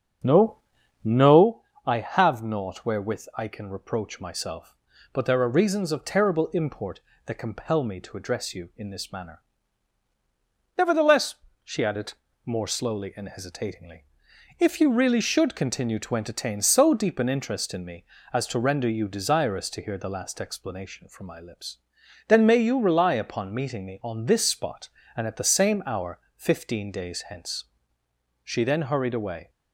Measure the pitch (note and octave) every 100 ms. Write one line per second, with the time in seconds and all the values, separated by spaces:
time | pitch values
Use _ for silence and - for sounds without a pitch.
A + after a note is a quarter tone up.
0 | _ _ B2 D#3+ A3+ - _ _ _ _
1 | A2 A#2+ C#3 D#3 A3 A3+ _ _ - A#2
2 | - - F3 A#2+ A2 G#2+ F#2+ - A#2+ G#2+
3 | G2+ G#2 - - A2 - G2+ F#2+ - A#2
4 | G2+ - F#2 E2+ F#2+ E2 - _ _ _
5 | - - B2+ B2+ B2 C#3 G#3+ G3+ F3 D3+
6 | - F#3+ G#3 D#3+ E3 F3+ D3+ - G2 -
7 | _ _ - - A2+ G#2 - D#3+ A#2+ F#2
8 | - G2+ F2+ A#2+ - F#2 F2 - G#2 G2
9 | - F#2+ F2 D#2+ _ _ _ _ _ _
10 | _ _ _ _ _ _ _ - F4 D#4+
11 | D4+ C#4+ - - - _ - - A2 G#2
12 | G#2 - _ _ - A2+ G#2 - A#2+ G#2+
13 | G2 G#2 G2 - F#2 - G#2+ - E2+ D#2+
14 | _ _ _ - - _ E4+ - D4+ A#3
15 | C4 A#3+ - - D#4 - C3+ - A#2+ A2
16 | - A#2 G#2+ - A#2+ G#2 - - D#4 A#3+
17 | G3 - B2 C3+ - G2+ - F#2 F2 E2+
18 | _ - - B2+ - B2 B2 C#3+ A#2+ A2
19 | G#2 G2+ G2 D#3 C3+ F#2+ - - - G2
20 | F#2+ F#2+ F2 - G2+ - G2 F#2 F#2+ -
21 | F#2 - F#2+ E2 E2+ - - - _ _
22 | _ - - A3 A3 A#3+ A3+ C4 G3+ D#3+
23 | F3+ B2+ G2+ - F#2+ A2+ C3+ A#2 F#2 F#2+
24 | A#2+ A2+ A#2 - - - E2+ - - _
25 | _ - A2+ - - - G3+ G#3 C#3+ G#2+
26 | F2+ F2 _ _ - D#3+ - A2 G2+ G2
27 | F2+ F2 - F2+ - - - _ _ _
28 | _ _ _ _ - - A#2+ D#3 C#3 C#3+
29 | B2+ A#2 G#2 E2 - _ _